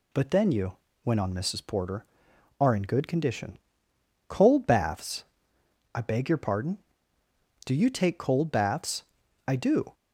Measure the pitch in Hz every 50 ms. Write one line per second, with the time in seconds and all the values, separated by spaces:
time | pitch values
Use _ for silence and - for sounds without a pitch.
0 | _ _ _ 139 131 135 - 190 226 196 135 104 95 95 - _ _ _ _ _
1 | _ 123 117 107 95 92 92 92 92 - - - _ - - 101 90 92 95 107
2 | - _ _ _ _ _ _ _ _ _ _ _ 139 131 113 104 98 98 - 127
3 | 147 - - 170 151 131 110 - - - 92 - _ _ _ _ _ _ _ _
4 | _ _ _ _ _ _ - - 185 240 277 285 233 - 123 104 - 80 80 -
5 | - - - - - _ _ _ _ _ _ _ _ _ _ _ _ _ _ -
6 | 110 - 110 117 131 139 165 - - - 98 104 123 165 196 - _ _ _ _
7 | _ _ _ _ _ _ _ _ _ _ _ _ - - 131 147 220 262 160 -
8 | 185 175 170 _ - - 131 131 160 156 - 113 101 101 117 165 - - - -
9 | - _ _ _ _ _ _ _ _ - 135 127 - 254 311 - - - _ _
10 | _ _